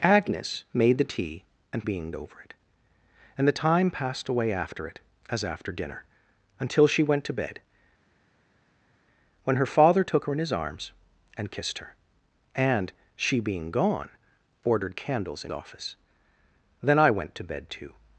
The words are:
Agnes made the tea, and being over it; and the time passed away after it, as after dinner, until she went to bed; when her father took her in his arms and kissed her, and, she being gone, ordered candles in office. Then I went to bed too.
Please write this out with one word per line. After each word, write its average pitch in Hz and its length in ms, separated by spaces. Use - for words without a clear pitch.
Agnes - 600
made 123 240
the 139 60
tea, 87 420
and 113 140
being 90 360
over - 260
it; - 120
and 139 80
the 143 140
time 175 300
passed - 400
away 117 200
after 85 380
it, - 120
as 107 140
after 87 300
dinner, 76 320
until 147 300
she 156 160
went 143 220
to 139 80
bed; 85 260
when 131 140
her 135 80
father 175 380
took - 200
her 147 80
in 139 60
his 160 160
arms 80 380
and 104 160
kissed - 280
her, - 160
and, 123 400
she - 260
being 92 300
gone, 127 380
ordered 98 320
candles 95 480
in - 80
office. - 460
Then 147 160
I 151 120
went 98 260
to - 80
bed 76 260
too. - 260